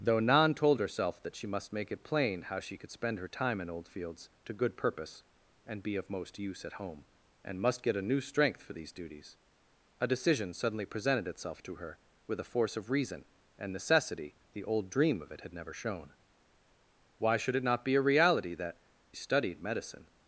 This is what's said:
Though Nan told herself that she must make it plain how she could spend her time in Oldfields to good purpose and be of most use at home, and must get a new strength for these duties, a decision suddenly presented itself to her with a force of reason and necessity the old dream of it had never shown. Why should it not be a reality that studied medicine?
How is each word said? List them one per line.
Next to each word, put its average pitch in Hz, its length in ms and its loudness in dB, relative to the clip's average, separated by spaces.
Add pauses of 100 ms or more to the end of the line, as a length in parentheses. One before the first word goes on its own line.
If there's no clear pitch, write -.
Though 113 160 6
Nan 147 360 6
told 147 240 6
herself 98 420 -2
that - 140 -8
she - 100 -8
must 101 260 -4
make 104 200 -4
it 101 120 -8
plain 113 400 0
how 95 160 -4
she 95 160 -8
could - 140 -14
spend 113 300 -4
her 90 80 -6
time 117 340 -2
in 85 80 -6
Oldfields 85 600 -8 (140)
to 117 80 -8
good 107 220 0
purpose - 460 -4 (420)
and 104 200 -8
be 101 120 -2
of 95 140 -4
most 95 300 -6
use 98 260 -6
at 82 80 -10
home, 80 320 -10 (400)
and 92 160 -4
must 123 220 2
get 110 120 2
a 98 60 0
new 120 180 0
strength 139 440 0
for - 100 -12
these 80 180 -10
duties, 76 460 -12 (640)
a 127 80 2
decision 120 480 2
suddenly 107 300 -2
presented 110 420 0
itself 82 340 -8
to 90 140 -10
her 80 240 -12 (260)
with 110 140 -2
a - 120 -10
force 113 240 0
of 104 140 -6
reason 120 360 -2 (340)
and 101 140 -6
necessity 95 600 0 (200)
the 101 100 -6
old 107 260 -2
dream 127 320 2
of 71 100 -14
it 76 100 -12
had 80 120 -12
never 82 200 -10
shown. 82 400 -8 (1080)
Why 113 180 4
should 123 180 0
it 131 80 2
not 123 220 2
be 131 80 2
a 139 80 6
reality 139 540 4
that 85 240 -6 (360)
studied 113 480 0
medicine? - 460 -6 (180)